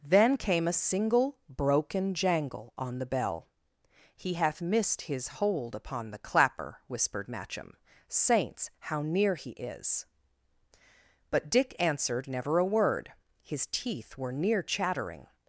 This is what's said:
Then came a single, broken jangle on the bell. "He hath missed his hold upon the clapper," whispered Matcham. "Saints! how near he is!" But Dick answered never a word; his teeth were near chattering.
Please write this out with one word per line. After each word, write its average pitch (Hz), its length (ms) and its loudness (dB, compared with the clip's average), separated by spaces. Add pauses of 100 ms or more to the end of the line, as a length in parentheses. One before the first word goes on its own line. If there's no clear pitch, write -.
Then 208 340 6
came 170 300 0
a 175 60 0
single, 220 640 0 (100)
broken 151 640 2
jangle 147 640 0
on 127 220 -4
the 127 60 -2
bell. 110 420 -2 (680)
"He 180 180 -6
hath 165 280 0
missed 196 420 0
his 131 240 -4 (120)
hold 143 360 0
upon 113 360 -8
the 104 60 -12
clapper," - 720 2
whispered 113 420 -4
Matcham. 104 480 -10 (320)
"Saints! - 600 0 (120)
how 151 200 -4
near 180 340 2
he 139 160 -10
is!" - 540 -8 (1300)
But 151 180 0
Dick 262 300 2
answered 143 480 0
never 131 300 0
a 180 80 4
word; 190 480 0 (280)
his - 260 -6
teeth - 500 -6
were 127 140 -4
near 180 320 0
chattering. 120 640 -4 (220)